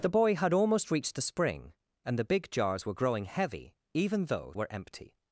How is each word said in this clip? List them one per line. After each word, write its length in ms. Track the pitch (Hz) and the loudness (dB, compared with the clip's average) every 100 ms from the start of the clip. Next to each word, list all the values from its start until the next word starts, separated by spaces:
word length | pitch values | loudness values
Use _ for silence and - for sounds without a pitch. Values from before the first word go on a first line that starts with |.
The 80 | 185 | 4
boy 240 | 214 226 | 4 4
had 180 | 180 180 | 4 4
almost 380 | 180 214 220 - | 4 4 2 2
reached 240 | 156 - | 0 0
the 80 | - | -6
spring 520 | - - 156 73 64 - _ _ | -6 -2 -2 -2 -12 -20 _ _
and 140 | - 120 | -4 -2
the 80 | |
big 280 | 107 190 - | 0 -2 0
jars 340 | - 101 95 | 0 0 0
were 100 | 110 | -4
growing 300 | 95 127 113 | -2 0 0
heavy 500 | 98 - 180 78 64 _ _ | -4 -4 -4 -4 -14 _ _
even 340 | 156 196 208 175 | -2 0 0 -2
though 280 | 98 69 | -4 -4
were 160 | 95 107 | -6 -6
empty. 460 | 104 90 - - _ _ | -6 -10 -16 -18 _ _